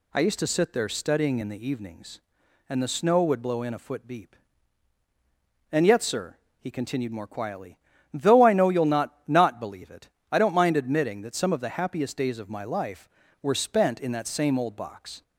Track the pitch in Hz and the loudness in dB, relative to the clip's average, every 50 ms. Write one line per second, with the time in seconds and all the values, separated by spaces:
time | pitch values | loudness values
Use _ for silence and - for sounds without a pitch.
0 | _ _ _ 139 151 208 - - 165 - - - 170 _ - 123 110 101 - - | _ _ _ 0 0 0 0 -2 -4 -4 0 -2 -2 _ 0 -4 -4 -2 -4 -6
1 | - - 151 151 156 143 131 117 107 104 104 98 113 135 143 113 104 87 82 - | -2 -2 0 0 0 0 0 -2 -4 -6 -8 -8 -6 -8 -8 -8 -8 -14 -16 -18
2 | - - - - _ _ _ _ _ _ _ _ _ _ 139 127 127 123 - - | -20 -20 -20 -20 _ _ _ _ _ _ _ _ _ _ -4 -2 -2 -2 -4 -2
3 | - 170 170 180 180 160 139 117 120 123 120 117 120 120 117 104 - - 135 113 | 0 2 2 4 4 2 -2 -2 -2 -6 -6 -4 -6 -6 -8 -10 -8 -10 -10 -10
4 | _ 117 127 113 95 _ _ _ _ _ _ _ _ _ _ _ _ _ _ _ | _ -12 -14 -14 -14 _ _ _ _ _ _ _ _ _ _ _ _ _ _ _
5 | _ _ _ _ _ _ _ _ _ _ _ _ _ _ - 156 165 190 240 233 | _ _ _ _ _ _ _ _ _ _ _ _ _ _ 0 4 6 6 6 4
6 | - - - 113 92 85 - _ _ _ _ _ _ 131 - 131 123 - - 131 | 2 -4 -6 -6 -6 -10 -18 _ _ _ _ _ _ -10 -8 -8 -8 -4 -4 -4
7 | 120 117 113 110 104 - - 131 113 107 101 95 95 90 87 _ _ _ _ _ | -4 -4 -6 -8 -10 -10 -8 -8 -6 -6 -8 -12 -16 -20 -20 _ _ _ _ _
8 | _ _ - 147 123 196 233 254 247 226 202 190 185 185 185 175 160 151 147 147 | _ _ -14 0 6 8 8 10 8 8 8 6 4 4 4 4 4 4 2 2
9 | 143 - _ _ _ - 147 170 180 160 123 113 113 104 98 92 90 - 90 87 | 0 -2 _ _ _ 4 6 6 6 6 2 -6 -12 -12 -12 -14 -18 -18 -20 -20
10 | - _ _ _ _ _ - 170 214 208 165 180 175 175 160 147 127 123 139 151 | -20 _ _ _ _ _ 2 2 2 4 4 4 4 4 2 0 0 0 -2 -2
11 | 147 113 101 101 101 120 - - - 190 175 131 123 113 - - 180 180 - 165 | -2 -2 -6 -10 -12 -10 -6 -2 -2 0 0 -2 -4 -6 -4 -6 -6 -4 -4 -6
12 | 139 127 - - 135 127 120 110 104 98 110 104 101 110 156 202 160 110 95 - | -6 -6 -4 -4 -2 -2 -2 -6 -10 -12 -10 -10 -8 -6 -6 -6 -6 -6 -10 -14
13 | - _ _ _ _ _ _ _ - 139 131 - - - - 220 208 147 117 - | -20 _ _ _ _ _ _ _ -4 -2 -2 -2 -4 0 2 2 2 2 0 -4
14 | 135 123 120 117 113 - - - 151 147 135 127 123 113 104 - 95 76 - - | -6 -6 -6 -6 -6 -6 -4 -2 0 0 0 0 -2 -4 -8 -10 -12 -12 -12 -18
15 | _ - - - _ _ _ | _ -18 -18 -18 _ _ _